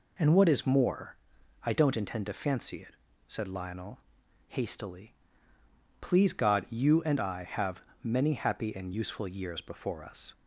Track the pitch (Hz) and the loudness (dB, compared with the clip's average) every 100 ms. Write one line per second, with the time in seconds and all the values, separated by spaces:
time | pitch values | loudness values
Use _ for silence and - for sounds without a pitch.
0 | _ - 151 175 190 135 - 135 113 78 | _ 0 6 8 6 4 4 4 4 0
1 | - - _ _ _ _ - 113 147 120 | -10 -18 _ _ _ _ -4 4 4 2
2 | 101 110 98 - 143 127 - 85 95 _ | -4 -4 -4 -4 -2 -2 -4 -8 -14 _
3 | _ _ _ - 98 92 90 90 92 123 | _ _ _ -8 -6 -6 -6 -8 -12 -14
4 | _ _ _ _ _ - 113 - 101 90 | _ _ _ _ _ -6 -4 -4 -8 -10
5 | 107 _ _ _ _ _ _ _ _ _ | -18 _ _ _ _ _ _ _ _ _
6 | - 180 196 - 110 101 98 113 143 160 | 2 4 4 2 2 2 0 0 4 4
7 | 160 143 98 92 90 - 95 87 _ _ | 2 -2 -2 -6 -6 -4 -4 -4 _ _
8 | 117 123 151 139 120 - 110 98 92 95 | -2 0 0 0 -2 -2 -4 -6 -6 -6
9 | 107 - 98 95 92 80 - 85 104 82 | -6 -6 -8 -6 -6 -8 -12 -8 -6 -6
10 | 78 - - - | -10 -10 -10 -10